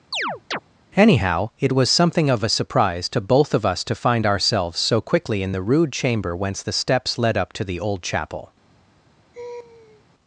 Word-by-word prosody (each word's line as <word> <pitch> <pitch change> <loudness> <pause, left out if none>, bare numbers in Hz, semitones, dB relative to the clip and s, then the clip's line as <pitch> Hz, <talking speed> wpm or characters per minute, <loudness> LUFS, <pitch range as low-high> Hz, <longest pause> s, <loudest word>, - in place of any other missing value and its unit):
Anyhow, 110 - +4
it 135 -1 0
was 130 -2 +3
something 170 -3 +4
of 125 -3 +1
a 115 - 0
surprise 90 -2 0
to 125 - -2
both 130 +9 +2
of 115 -6 -1
us 90 - 0
to - - -3
find 120 -3 0
ourselves 90 -4 +1
so 115 -2 +2
quickly 115 - -2
in 95 0 -4
the 95 -1 -4
rude 140 - +1
chamber 110 - -2
whence 100 +1 -5
the - - -7
steps 130 -2 0
led 115 -3 0
up - - -3
to 110 - -5
the 90 -4 -7
old 100 -1 -5
chapel. - - -6
110 Hz, 170 wpm, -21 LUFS, 95-130 Hz, -, Anyhow